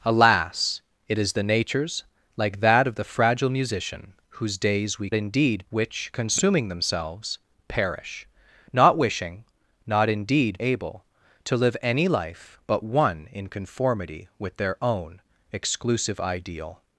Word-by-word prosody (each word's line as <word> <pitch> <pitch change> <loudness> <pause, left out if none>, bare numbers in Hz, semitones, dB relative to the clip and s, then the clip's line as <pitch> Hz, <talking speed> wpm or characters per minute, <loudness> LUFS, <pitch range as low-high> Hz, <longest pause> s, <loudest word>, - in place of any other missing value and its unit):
Alas! 115 0 +4 0.3
it 110 0 -1
is 100 -3 +1
the 105 - -1
natures 115 - 0 0.3
like 105 -3 -2
that 115 +4 +6
of 120 - -4
the 105 - -4
fragile 120 +4 +2
musician 110 -6 -4 0.2
whose 105 -4 -5
days 100 0 0
we 100 -2 -7
indeed, 105 -1 +1
which, 110 0 -3
consuming 120 - +2
themselves, 85 +3 -3 0.3
perish; - - -4 0.5
not - - +8
wishing, 90 +5 -2 0.4
not 105 0 +2
indeed 110 0 +1
able, 125 +2 -3 0.4
to - - 0
live 120 -1 +2
any 130 +9 +2
life 85 - -4
but - - 0
one 110 - +1
in 100 -1 -10
conformity 95 - -4
with 95 -3 -8
their 100 -3 -2
own 95 -7 -3 0.3
exclusive 115 -4 -1
Ideal. 85 -3 -7
105 Hz, 130 wpm, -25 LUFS, 95-120 Hz, 0.5 s, not